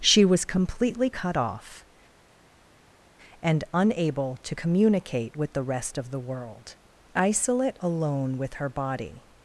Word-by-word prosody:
She 210 -2 +10
was 185 -2 +4
completely 235 +7 0
cut 180 -9 -4
off, 110 -4 -4 1.6
and 160 -2 +2
unable 155 - +1
to - - -6
communicate 170 - +1
with 150 0 -3
the 140 - -2
rest 130 0 -4
of 125 -3 -6
the 140 - -6
world, 125 -4 -11 0.4
isolate 245 +6 +2
alone 145 -7 -1
with 135 -1 -5
her 140 - -4
body. 135 -3 -6
150 Hz, 125 wpm, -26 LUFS, 130-185 Hz, 1.6 s, She